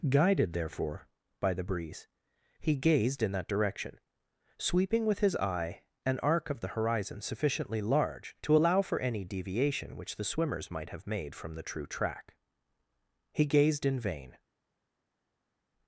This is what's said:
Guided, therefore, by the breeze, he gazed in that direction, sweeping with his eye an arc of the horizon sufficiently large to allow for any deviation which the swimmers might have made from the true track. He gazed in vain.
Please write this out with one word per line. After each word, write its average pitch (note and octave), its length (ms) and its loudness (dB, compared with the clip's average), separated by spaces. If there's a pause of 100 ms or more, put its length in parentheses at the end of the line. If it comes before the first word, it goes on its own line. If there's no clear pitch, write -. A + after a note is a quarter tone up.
Guided, C#3+ 440 4
therefore, D#2+ 540 -4 (320)
by F#2+ 140 2
the F2+ 100 -2
breeze, F2 440 -4 (520)
he D#3 160 0
gazed C3+ 460 2
in G2+ 100 2
that F#2+ 160 -4
direction, G2+ 520 -2 (580)
sweeping F#3+ 480 2
with G#3+ 140 2
his G3 180 4
eye F2+ 460 -2 (220)
an C3 140 0
arc D#3+ 300 2
of C3 100 -4
the - 100 -6
horizon A2 520 -2
sufficiently A#2 600 -2
large G#2+ 600 0
to D3+ 140 4
allow E3+ 280 6
for - 180 -2
any A2+ 260 -2
deviation G2 720 -2
which F2 180 -10
the G#2+ 100 -6
swimmers C3+ 460 -2
might D#2+ 200 -6
have D#2+ 140 -10
made F2 300 -6
from D#2+ 200 -10
the D#2+ 80 -8
true D2+ 220 -6
track. - 520 -6 (960)
He D3+ 120 2
gazed D3 400 4
in C3+ 140 2
vain. D2+ 380 -6 (1500)